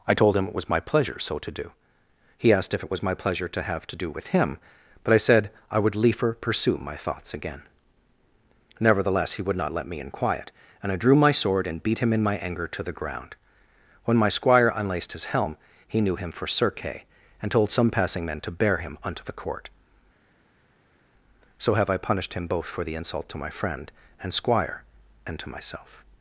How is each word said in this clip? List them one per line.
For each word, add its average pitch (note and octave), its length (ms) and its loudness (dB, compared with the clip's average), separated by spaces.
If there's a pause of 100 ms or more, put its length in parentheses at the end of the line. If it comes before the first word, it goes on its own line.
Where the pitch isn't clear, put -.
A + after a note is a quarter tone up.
I G#2 60 4
told G#2+ 220 6
him G2 120 2
it - 80 -12
was F2+ 140 -6
my E2 100 2
pleasure C3 400 0
so D2+ 200 -4
to - 120 -10
do. D2 200 -10 (680)
He A2+ 160 6
asked F#2+ 200 2
if G2 100 -4
it - 80 -8
was F#2 120 -4
my F#2+ 100 0
pleasure F2+ 340 -4
to F2+ 140 -6
have E2+ 260 -6
to - 80 -12
do F2 140 -6
with D2+ 180 -10
him, B2 300 0 (460)
but A2 100 4
I A2 40 8
said G#2+ 340 4 (180)
I G#2+ 100 0
would G#2 160 2
liefer A2+ 380 2
pursue A2 440 0
my C#2+ 180 -10
thoughts - 380 -6
again. D2+ 280 -10 (1160)
Nevertheless, G2 540 2
he - 80 -6
would F2+ 160 -2
not D2+ 160 -4
let E2 140 -6
me E2 120 -8
in C#2 100 -10
quiet, - 420 -4 (300)
and G2 100 -2
I F#2+ 40 0
drew A#2+ 200 6
my D3 160 6
sword F#2+ 360 0
and E2 160 -6
beat A2 160 0
him A#2 140 2
in A2 100 2
my G#2 140 0
anger E2+ 300 -6
to - 160 -8
the E2 80 -6
ground. C#2 440 -10 (720)
When A#2 120 4
my G#2+ 120 4
squire B2 460 6
unlaced F#2+ 380 -2
his - 120 -4
helm F2 320 -2 (280)
he A2 140 0
knew F#2+ 160 2
him E2+ 160 -8
for - 140 -8
Sir A2 240 2
Kay, - 360 -10 (360)
and G#2 80 -2
told G#2+ 220 4
some A#2 180 4
passing F#2+ 340 0
men D2+ 180 -6
to - 100 -8
bear F#2+ 260 0
him D2+ 260 -8
unto F2 200 -8
the - 80 -10
court. - 380 -10 (1900)
'So - 160 2
have G2+ 160 2
I F#2+ 80 2
punished - 380 -2
him F2 120 -6
both E2+ 200 -2
for - 180 -6
the D#2+ 100 -6
insult D#2+ 340 -4
to - 80 -10
my D2 120 -8
friend D2+ 420 -6 (300)
and F#2 120 -4
squire - 500 0 (420)
and E2 160 -8
to D2 100 -12
myself.' - 540 -10 (180)